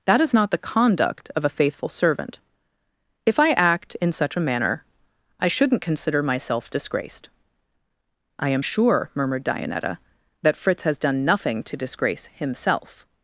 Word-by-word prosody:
That - - +6
is 320 -5 +2
not 210 -3 +4
the - - +2
conduct 225 -5 +1
of 155 -2 -1
a - - +4
faithful 145 0 -1
servant. - - -1 0.9
If 225 +3 +3
I 305 +1 +7
act 175 - +3
in 175 -1 +2
such 150 -3 -2
a 175 - 0
manner 125 -6 0 0.6
I - - +2
shouldn't 255 +6 +3
consider 155 -2 -1
myself 130 -4 -2
disgraced." - - -6 1.1
"I 145 - -1
am 135 0 +1
sure," 230 +11 +2
murmured 135 -1 -2
Dionetta, - - -3 0.4
"that 155 -1 +3
Fritz 185 -2 0
has 155 -3 0
done 135 -3 0
nothing 140 - +1
to 145 - -8
disgrace 130 0 -3
himself." 140 -6 -3
155 Hz, 155 wpm, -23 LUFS, 140-200 Hz, 1.1 s, I